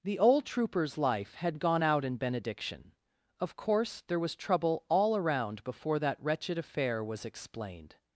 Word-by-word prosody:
The 200 +1 -2
old 245 +8 +7
trooper's 185 - -1
life 125 -9 0
had 170 -3 -3
gone 165 -1 +3
out 150 -2 +4
in 130 -1 -2
benediction. 120 -3 -4 0.5
Of - - -4
course 215 +1 0
there 175 -1 0
was 170 -1 -2
trouble 165 -4 +1
all 215 +3 +5
around 130 - -1
before 150 +4 -2
that 140 -2 -1
wretched 155 +4 -1
affair 130 -8 -1
was 110 +1 -7
explained. 95 -8 -11
155 Hz, 160 wpm, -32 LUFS, 125-175 Hz, 0.5 s, old